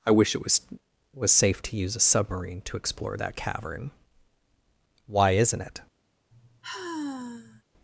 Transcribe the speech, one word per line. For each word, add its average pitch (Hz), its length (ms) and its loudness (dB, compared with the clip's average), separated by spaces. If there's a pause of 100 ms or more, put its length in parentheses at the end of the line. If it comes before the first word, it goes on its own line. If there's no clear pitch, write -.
I 113 60 4
wish 107 240 6
it - 80 -6
was - 180 2 (520)
was 123 180 0
safe - 300 4
to - 160 -10
use 98 180 -4
a 113 40 -10
submarine 92 640 2
to - 120 -8
explore - 400 -6
that - 200 -8
cavern." - 560 -8 (1160)
"Why 98 240 4
isn't 101 300 2
it?" - 200 -12 (2000)